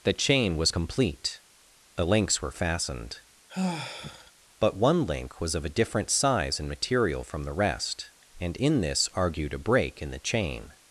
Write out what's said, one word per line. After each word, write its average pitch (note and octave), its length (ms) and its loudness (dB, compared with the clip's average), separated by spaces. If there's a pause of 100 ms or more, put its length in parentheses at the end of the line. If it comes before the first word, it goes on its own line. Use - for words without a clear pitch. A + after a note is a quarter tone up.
The G2 100 4
chain A#2 440 2
was D#2+ 140 2
complete; - 720 -2 (560)
the F2 100 0
links G2+ 340 4
were C#2 120 -6
fastened; E2 680 -4 (1400)
but G#2 180 2
one C#3 280 4
link C2 340 -6
was E2 160 -2
of D#2 80 -2
a D#2 120 -6
different A2 340 0
size G#2 500 2
and D2+ 80 -4
material D2 560 0
from D2+ 200 -6
the C#2+ 100 -6
rest; E2+ 600 -2 (280)
and F2 160 -4
in C#3+ 240 2
this D2 320 0
argued D#2+ 400 0
a C#2 60 -6
break F2+ 420 0
in D2 80 -8
the C2 100 -8
chain. C#2+ 540 -4 (180)